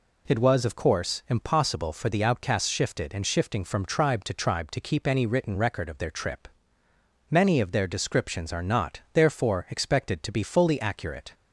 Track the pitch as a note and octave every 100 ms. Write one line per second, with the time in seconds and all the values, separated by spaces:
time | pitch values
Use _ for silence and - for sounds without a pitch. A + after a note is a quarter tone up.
0 | _ _ - B2 B2+ C3+ A#2 - D3+ F#2+
1 | E2+ - _ A#2+ - D#3 C#3 E2+ E2 -
2 | A#2 G2+ G#2+ B2 - G#2 - - C3+ -
3 | D2+ G2 G2 - - G#2+ F2 G#2 F#2 -
4 | D3 A#2 - - - F2 E2 - - D3+
5 | C#3+ C3 A#2 B2+ A2+ F#2+ A#2 - D#2+ D2+
6 | D#2+ - - B1+ - _ _ _ _ _
7 | _ _ _ D#3 G3 D#3 F#2 G#2 F#2+ G#2
8 | - C3 - - E2+ E2+ F2+ A#2 E2 -
9 | _ - D#3 - B2 F#2 - - - C#3
10 | - F#2 - A2 G2 - F3 D3+ G#2+ -
11 | E2+ C#2 - _ _